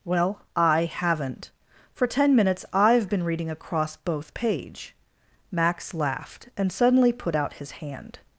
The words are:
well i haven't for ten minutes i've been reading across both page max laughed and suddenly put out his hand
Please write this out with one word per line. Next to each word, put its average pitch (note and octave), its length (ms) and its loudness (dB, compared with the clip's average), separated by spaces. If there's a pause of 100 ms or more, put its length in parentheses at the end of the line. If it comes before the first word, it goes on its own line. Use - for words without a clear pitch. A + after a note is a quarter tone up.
well F3+ 360 0 (160)
i E3 300 4
haven't D#3+ 640 -4 (420)
for B3 140 0
ten C#4 280 4
minutes F#3+ 380 2
i've G#3 360 4
been F#3+ 140 -2
reading E3 260 -4
across D#3 480 -4
both D3+ 360 -4
page - 640 -4 (560)
max E3+ 420 -2
laughed - 600 -6
and F#3+ 160 0
suddenly B3 400 4
put F#3 240 -4
out D3 180 -2
his - 180 -14
hand - 480 -12 (180)